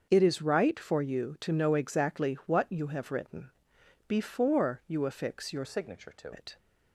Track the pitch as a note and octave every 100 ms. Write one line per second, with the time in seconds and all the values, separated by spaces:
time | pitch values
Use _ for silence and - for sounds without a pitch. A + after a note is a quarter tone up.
0 | _ F#3+ F#3 D#3 D3+ D3+ E3+ - - D#3
1 | C#3 B2+ A#2+ D3+ - D#3+ D#3 D3+ C3+ D#3+
2 | D3 - C#3+ C3 - E3 - E3+ D3 D3
3 | B2 C3 - - C3 _ _ _ _ _
4 | _ G#3+ - - B3+ D4+ D3 B2 - D#3
5 | C#3 - C#3 - - C#3+ C3+ G#3+ - F2+
6 | - - C2+ - - - _ _ _